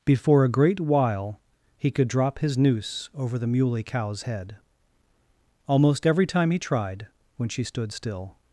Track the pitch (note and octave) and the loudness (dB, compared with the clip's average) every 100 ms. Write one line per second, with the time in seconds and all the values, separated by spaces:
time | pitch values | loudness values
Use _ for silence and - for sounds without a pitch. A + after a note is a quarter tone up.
0 | - C3+ - C#3+ C3 A#2 D#3 G3 D#3 C#3+ | 2 2 4 4 4 4 2 2 0 2
1 | B2 G2+ G2+ G2+ _ _ _ _ C#3+ C3 | 2 -2 -6 -10 _ _ _ _ -2 0
2 | B2 B2+ C3 - D#3 C3 C#3 A2+ - - | 0 2 -2 -2 -2 2 2 2 -4 -12
3 | - D3 B2+ A#2+ A#2 B2 C3 A#2 A2 B2+ | -14 -8 -6 -4 -2 0 0 -2 -4 -4
4 | G#2+ G#2 - G#2+ F#2 G#2+ _ _ _ _ | -4 -6 -8 -8 -10 -16 _ _ _ _
5 | _ _ _ _ _ _ - C#3 D3 C#3 | _ _ _ _ _ _ 0 4 4 4
6 | D#3+ D#3+ F#3+ F3+ E3 E3+ - B2+ G2 F#2+ | 2 2 2 2 0 0 -2 -2 -2 -8
7 | G#2+ _ _ - A#2+ - A#2+ - A2 - | -16 _ _ -6 -6 -4 -6 -6 -8 -8
8 | A#2 F#2+ F#2 _ _ | -8 -8 -12 _ _